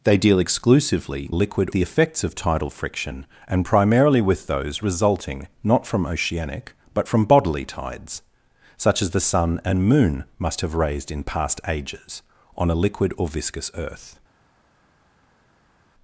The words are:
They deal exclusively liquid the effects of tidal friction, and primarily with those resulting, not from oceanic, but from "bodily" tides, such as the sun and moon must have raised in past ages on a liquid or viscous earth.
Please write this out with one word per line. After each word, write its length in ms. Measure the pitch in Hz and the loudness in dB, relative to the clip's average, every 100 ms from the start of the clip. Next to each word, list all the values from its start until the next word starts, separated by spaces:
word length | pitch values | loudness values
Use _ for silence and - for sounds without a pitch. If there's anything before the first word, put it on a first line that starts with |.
They 140 | - 101 | 4 6
deal 220 | 104 95 | 6 4
exclusively 880 | 85 - 117 139 - 90 - 71 71 | 2 0 4 4 4 -4 -4 -10 -4
liquid 400 | 85 101 - 95 | -2 -2 -2 0
the 100 | 98 | 0
effects 400 | 87 - 160 - | 0 0 0 0
of 140 | 82 - | -6 -4
tidal 340 | 87 78 73 | -2 -2 -4
friction, 560 | - 67 - - 67 - - - | -8 -10 -8 -10 -10 -16 -20 -4
and 160 | 92 | -2
primarily 560 | 90 107 101 117 147 131 | 2 4 4 4 6 4
with 260 | 98 87 - | 2 0 -2
those 360 | 71 69 71 | -4 -4 -4
resulting, 680 | 104 87 104 92 - 67 - _ | -4 0 0 0 -6 -10 -14 _
not 200 | 107 120 | 0 0
from 220 | - 107 78 | 0 -2 -2
oceanic, 680 | 80 - 85 76 71 - _ _ | -4 -4 -4 -6 -10 -14 _ _
but 140 | - - | -4 0
from 180 | 113 | 0
"bodily" 400 | 107 139 87 73 | 6 4 4 -4
tides, 560 | 67 - 65 57 - - _ _ _ _ _ _ | -6 -10 -10 -12 -14 -16 _ _ _ _ _ _
such 240 | 107 98 | 0 2
as 100 | 95 | 0
the 100 | 95 | 0
sun 420 | - 95 85 82 | 0 0 0 0
and 240 | 104 95 98 | 0 2 4
moon 360 | 147 98 67 - _ | 4 4 0 -8 _
must 220 | 85 - | -6 -4
have 140 | 85 | -4
raised 360 | 80 78 73 - | -2 -2 -2 -6
in 140 | 76 | -8
past 360 | 71 82 73 - - | -6 -4 -4 -6 -4
ages 560 | 76 69 - - - _ _ _ | -6 -6 -14 -16 -20 _ _ _
on 160 | - 87 | -4 0
a 40 | |
liquid 400 | 82 98 - 95 - | 2 0 0 -2 -2
or 120 | 85 | -4
viscous 420 | 73 - - - | -4 -8 -10 -10
earth. 440 | 90 78 - - - _ _ _ _ _ _ _ _ _ _ _ _ _ _ _ _ _ _ | -10 -10 -12 -20 -20 _ _ _ _ _ _ _ _ _ _ _ _ _ _ _ _ _ _